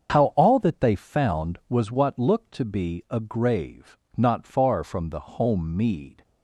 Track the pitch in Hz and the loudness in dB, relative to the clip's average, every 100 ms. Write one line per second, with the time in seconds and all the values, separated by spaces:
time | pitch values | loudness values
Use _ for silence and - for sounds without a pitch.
0 | - 147 139 - 180 262 135 - 123 101 | 2 2 4 4 4 4 0 2 0 0
1 | - 151 131 78 80 87 _ 120 107 123 | -4 -2 -2 -2 -4 -8 _ -2 0 0
2 | 139 - 123 220 _ - 113 101 87 85 | -2 0 0 0 _ -8 -4 -2 -4 -6
3 | _ 117 110 117 120 110 67 57 - _ | _ -8 -6 -2 0 0 -4 -12 -20 _
4 | _ - 113 107 - - 135 98 76 95 | _ 0 0 0 -4 0 2 0 -4 -6
5 | 82 76 - - 120 101 82 85 117 82 | -6 -8 -12 -4 0 0 -2 -2 -2 -2
6 | 67 - _ _ | -10 -20 _ _